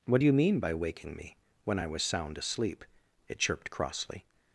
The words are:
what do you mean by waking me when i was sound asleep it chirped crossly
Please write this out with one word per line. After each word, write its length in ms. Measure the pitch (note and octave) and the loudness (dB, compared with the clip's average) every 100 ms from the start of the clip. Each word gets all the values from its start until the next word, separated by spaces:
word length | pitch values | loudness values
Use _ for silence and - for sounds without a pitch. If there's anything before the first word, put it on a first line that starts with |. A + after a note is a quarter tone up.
what 160 | - B2+ | 2 4
do 60 | |
you 80 | C#3+ | 6
mean 260 | C#3 E3+ F3+ | 6 6 4
by 140 | E2+ | 0
waking 420 | E2 E2 - D#2 | 0 -2 -4 -12
me 220 | D#2+ D#2+ - _ _ | -10 -12 -18 _ _
when 160 | - F#2+ | -2 -2
i 100 | E2+ | -2
was 160 | D#2 | -4
sound 340 | - F2 D#2 D#2 | -2 -2 -4 -6
asleep 460 | - - A2 - - _ _ _ _ | -6 -2 -2 -4 -16 _ _ _ _
it 100 | - | -4
chirped 320 | - - - | -2 -2 -6
crossly 560 | - C2+ - - - _ _ _ | -4 -4 -4 -10 -12 _ _ _